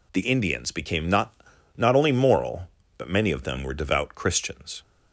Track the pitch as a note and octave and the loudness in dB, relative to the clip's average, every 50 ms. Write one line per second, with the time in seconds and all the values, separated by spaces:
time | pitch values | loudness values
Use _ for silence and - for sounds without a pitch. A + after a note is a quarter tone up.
0 | _ _ - F#2+ F#2 A#2+ C3 C3 G#2 E2 C2 A#1 A#1+ - - E2+ D2+ - F2 D#2+ | _ _ -4 -4 0 0 0 0 0 -2 -4 -4 -8 -8 -8 -8 -6 -4 -4 -2
1 | D#2 F2 G2 G2+ A2+ - _ _ _ - _ _ _ _ _ - A#2+ A#2+ B2 C#3 | 0 2 2 2 2 -2 _ _ _ -20 _ _ _ _ _ 0 2 4 4 4
2 | D3+ D#3 C3 B2 C3+ C3 A2 C#2 B1 B1 A#1 - F2+ - _ _ _ _ _ - | 4 4 2 4 6 6 6 4 4 -4 -8 -8 -12 -16 _ _ _ _ _ -14
3 | - C2+ F2 G2+ A2 G2 D2 B1+ B1 - B1+ C2 C2+ C2+ C2+ C#2+ D2+ C#2+ D2+ C#2+ | -8 -2 0 0 2 2 -2 -2 -4 -6 -6 -6 -6 -6 -6 -6 -2 -2 0 -2
4 | D2 - - - - - - - - - - - - - - - _ _ _ _ | -2 -4 -8 -4 -4 -2 -2 -2 -4 -6 -14 -14 -16 -16 -16 -16 _ _ _ _
5 | _ _ | _ _